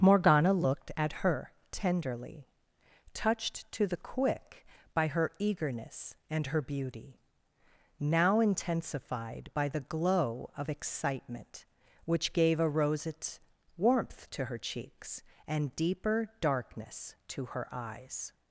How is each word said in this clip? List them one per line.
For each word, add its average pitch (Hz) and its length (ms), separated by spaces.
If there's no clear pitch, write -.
Morgana 180 480
looked 143 460
at 156 140
her 147 400
tenderly, 147 720
touched - 600
to 208 120
the 180 120
quick - 680
by 156 140
her 160 320
eagerness 151 760
and 156 160
her 147 140
beauty, 131 580
now 165 400
intensified 131 1120
by 147 140
the 143 140
glow 156 760
of 147 140
excitement - 960
which - 280
gave 165 260
a 165 100
roseate 151 680
warmth 233 540
to - 160
her 117 140
cheeks - 640
and 151 280
deeper 214 540
darkness - 720
to 127 200
her - 240
eyes. 117 640